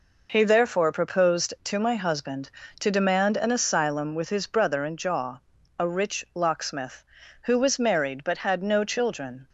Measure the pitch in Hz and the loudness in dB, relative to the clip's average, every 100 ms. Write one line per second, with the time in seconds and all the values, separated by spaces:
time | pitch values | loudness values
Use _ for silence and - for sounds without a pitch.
0 | _ _ _ 220 208 214 240 185 160 151 | _ _ _ 2 6 4 4 2 2 0
1 | 170 190 180 175 - - - 202 226 233 | -2 4 4 4 -2 -8 -6 -2 0 0
2 | 180 151 - 135 139 - - - 214 196 | -2 -4 -4 -8 -10 -16 -20 -4 0 2
3 | 196 185 202 214 226 247 - 175 151 147 | 4 4 2 2 0 0 0 2 2 0
4 | 151 156 165 202 185 220 196 143 147 165 | -4 -4 -4 -4 -2 0 2 0 -4 -4
5 | 185 160 127 127 _ _ _ - 175 175 | -4 -2 -4 -10 _ _ _ -4 -2 0
6 | 208 - - 175 170 156 - 147 127 - | -2 -4 -10 -2 0 0 -6 -8 -10 -12
7 | _ - - - - 247 269 262 233 175 | _ -20 -20 -10 0 2 2 2 2 2
8 | 139 135 175 175 202 185 202 208 208 - | 0 -4 -6 -2 -2 -2 0 0 0 -2
9 | 240 170 135 127 131 | -2 -2 -10 -12 -18